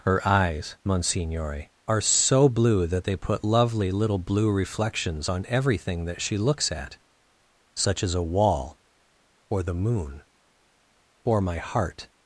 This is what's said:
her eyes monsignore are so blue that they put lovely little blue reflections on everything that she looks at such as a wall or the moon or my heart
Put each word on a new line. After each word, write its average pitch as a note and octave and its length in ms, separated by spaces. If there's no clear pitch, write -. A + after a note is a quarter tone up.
her F#2+ 240
eyes F#2 560
monsignore E2 840
are A2 140
so - 480
blue A2+ 380
that F2+ 160
they G2 120
put - 300
lovely A2 480
little G2+ 280
blue G2+ 300
reflections F#2+ 800
on F#2 220
everything G2+ 560
that E2+ 160
she - 160
looks C3 340
at - 280
such - 280
as F2+ 120
a F2+ 80
wall E2+ 540
or F#2+ 140
the F2 120
moon F2 480
or A2 160
my F2 160
heart - 520